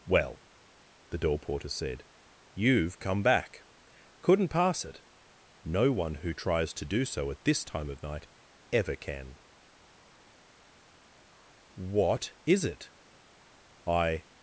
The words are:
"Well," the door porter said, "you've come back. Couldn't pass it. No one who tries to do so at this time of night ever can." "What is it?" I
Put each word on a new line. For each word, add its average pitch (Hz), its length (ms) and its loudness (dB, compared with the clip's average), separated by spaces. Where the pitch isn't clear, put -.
"Well," 76 360 2
the 82 80 -4
door 78 180 2
porter 71 320 -6
said, - 380 -8
"you've 101 440 2
come 98 240 -2
back. - 460 0
Couldn't 190 280 4
pass 175 340 0
it. - 220 -14
No 98 280 2
one 82 240 -2
who 78 180 -4
tries 82 400 0
to - 120 -8
do 101 200 0
so 71 240 -4
at 69 140 -10
this 147 200 0
time 76 260 -6
of 69 140 -10
night 73 260 -8
ever 95 240 0
can." 67 420 -10
"What 101 460 2
is 180 200 4
it?" - 260 -8
I 85 380 2